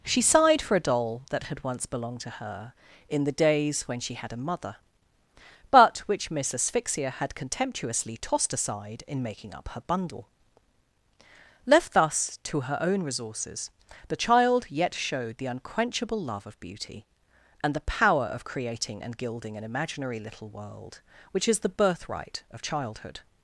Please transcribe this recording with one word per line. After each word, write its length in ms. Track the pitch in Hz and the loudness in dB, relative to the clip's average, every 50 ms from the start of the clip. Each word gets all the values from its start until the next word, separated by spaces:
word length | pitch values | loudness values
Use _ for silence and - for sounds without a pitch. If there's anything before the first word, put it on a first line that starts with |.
| - | -2
She 180 | - - 247 | 0 0 4
sighed 400 | 233 - - 311 320 320 311 302 | 4 6 8 8 8 8 6 4
for 140 | - - 214 | 4 2 2
a 60 | 180 | 2
doll 420 | - 151 123 123 120 113 113 123 135 - | 4 2 2 2 2 -2 -4 -8 -6 -6
that 140 | - 131 - | -6 -6 -4
had 200 | - 143 - - | -6 -10 -6 -4
once 220 | 131 127 120 - | -6 -4 -4 -6
belonged 360 | - - 123 117 117 123 120 | -6 -6 -6 -6 -6 -8 -8
to 100 | - 120 | -10 -12
her 420 | - - 113 104 98 98 107 123 _ _ _ - - - _ | -12 -10 -10 -10 -10 -10 -12 -14 _ _ _ -20 -20 -20 _
in 160 | _ 151 147 143 | _ 0 0 0
the 80 | 143 | 0
days 560 | 139 - 160 151 151 147 147 147 143 - - | 4 4 6 6 6 4 2 0 -2 -4 -4
when 120 | - 123 120 | -4 -6 -6
she 160 | - - 123 | -6 -8 -8
had 180 | - - 110 117 | -8 -8 -8 -8
a 40 | |
mother, 400 | 117 131 160 180 - - 101 104 - _ _ _ _ _ _ _ _ _ _ _ - - - - _ - - | -6 -4 -4 -6 -6 -6 -12 -12 -12 _ _ _ _ _ _ _ _ _ _ _ -20 -20 -20 -20 _ -2 10
but 280 | - 262 226 - - - | 12 12 12 12 8 -4
which 320 | - - 202 - - - | -2 -2 -2 -2 -2 -4
Miss 220 | 165 151 135 - - | -4 -4 -2 -4 -2
Asphyxia 560 | 120 - - - 247 - - - 160 139 131 | -2 -4 0 0 -2 -2 -2 -4 -2 -2 -4
had 260 | - - 139 135 - | -2 -4 -6 -6 -4
contemptuously 800 | - 143 127 - - 156 135 123 - - 117 113 - - 113 113 | -8 -6 -6 -2 -2 -2 -2 -2 -6 -6 -2 -4 -4 -4 -6 -8
tossed 360 | - - - 196 196 - - - | -10 -2 -2 0 0 0 0 -2
aside 500 | - - - 110 101 101 104 110 - - | -2 -2 -4 -4 -6 -8 -10 -12 -14 -10
in 140 | - 143 135 | -6 -4 -4
making 320 | 123 110 101 - - 104 87 | -4 -4 -6 -10 -12 -14 -14
up 160 | 71 - - | -12 -12 -12
her 120 | - - | -12 -12
bundle. 480 | - - 170 190 185 165 - 104 98 _ _ _ _ _ _ _ _ _ _ _ _ _ _ _ _ _ _ _ - - - - - - _ _ _ | -4 -2 -2 -2 -2 -4 -6 -12 -14 _ _ _ _ _ _ _ _ _ _ _ _ _ _ _ _ _ _ _ -20 -20 -20 -20 -20 -20 _ _ _
Left 280 | 247 285 339 - - - | 6 6 6 6 6 4
thus 460 | 190 160 151 - - - - - - _ | 4 4 4 2 -2 -4 -4 -6 -12 _
to 180 | - - 143 | -4 -2 -2
her 160 | 127 127 143 - | -2 -2 -4 -2
own 220 | 156 180 196 202 175 | 0 0 0 0 -2
resources, 680 | 143 123 131 117 110 110 - - - - - - - _ _ _ _ - - - | -4 -4 -6 -6 -8 -8 -8 -8 -8 -8 -10 -12 -12 _ _ _ _ -20 -20 -8
the 80 | - 156 | -8 -4
child 500 | - - 226 233 247 247 247 247 247 240 - | -2 2 4 6 6 6 6 4 2 0 -2
yet 240 | 143 147 175 - - | -2 0 0 0 0
showed 440 | - - - 151 135 120 113 117 | -4 -4 -4 -4 -4 -4 -6 -6
the 80 | - 131 | -6 -6
unquenchable 760 | 127 123 131 _ - - - 233 240 - - 247 220 233 214 | -6 -6 -6 _ -6 -2 -2 -2 0 -2 -6 -4 -2 -4 -4
love 260 | 180 127 107 101 - | -2 -4 -6 -6 -8
of 120 | 107 - _ | -12 -16 _
beauty, 460 | - 87 92 - - - - 107 - _ _ _ _ _ _ _ _ _ _ _ | -14 -14 -10 -12 -12 -12 -12 -16 -18 _ _ _ _ _ _ _ _ _ _ _
and 120 | - 147 147 | -4 -2 -2
the 80 | 151 | -2
power 440 | _ - - - 233 208 175 143 120 | _ -4 0 4 4 6 6 4 2
of 200 | 92 - 120 - | -2 -6 -8 -8
creating 580 | - - 143 123 117 117 113 - - 107 98 - | -8 -8 -6 -6 -6 -6 -6 -6 -8 -8 -10 -8
and 140 | 117 120 | -10 -8
gilding 400 | - 127 120 110 120 113 110 107 | -6 -6 -6 -6 -8 -8 -10 -10
an 60 | 107 110 | -8 -10
imaginary 560 | 110 117 135 160 156 - 147 139 127 120 110 | -6 -6 -6 -6 -6 -6 -6 -6 -6 -6 -8
little 280 | 104 107 - - 110 | -8 -12 -14 -14 -16
world, 540 | 107 101 104 104 101 107 104 101 - - - _ _ - - - - | -14 -14 -14 -14 -14 -14 -14 -16 -16 -18 -20 _ _ -20 -20 -20 -6
which 160 | - 190 - | -4 0 2
is 120 | 233 220 - | 2 2 2
the 100 | - 196 | 0 -4
birthright 760 | - - 208 190 170 - - - - - - - - - _ _ | 2 4 4 4 4 0 -6 -8 -8 -8 -8 -10 -12 -14 _ _
of 100 | - 117 | -14 -10
childhood. 580 | - - 160 147 135 110 110 - - 80 - - _ _ _ _ | -6 -4 -4 -4 -4 -6 -8 -10 -14 -14 -14 -16 _ _ _ _